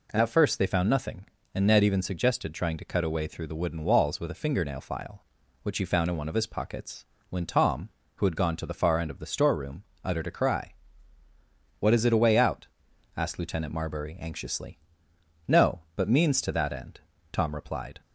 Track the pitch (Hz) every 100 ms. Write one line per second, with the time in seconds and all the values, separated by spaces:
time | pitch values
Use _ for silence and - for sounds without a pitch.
0 | _ 107 113 165 147 - 98 95 95 131
1 | - 80 - _ _ 98 101 107 104 95
2 | - 85 123 - - - 85 80 - 90
3 | 80 80 78 - 78 80 87 80 80 117
4 | 76 - 82 78 151 120 73 67 - 62
5 | 50 104 _ _ _ _ 107 - 92 90
6 | 82 85 76 87 - - 67 - - -
7 | _ _ _ 90 87 147 131 65 95 _
8 | _ _ 101 80 87 82 73 - 87 82
9 | 80 71 - - 143 90 69 76 - _
10 | - 82 80 - 131 95 - - - -
11 | - - - _ _ _ _ _ 107 117
12 | 117 110 117 110 117 73 - _ _ _
13 | _ - 80 - 85 82 78 80 80 76
14 | 76 82 82 80 80 - 64 - _ _
15 | _ _ _ _ - 165 95 - - -
16 | 92 135 165 131 - 80 73 67 80 -
17 | _ _ _ - 80 73 - 69 57 -
18 | _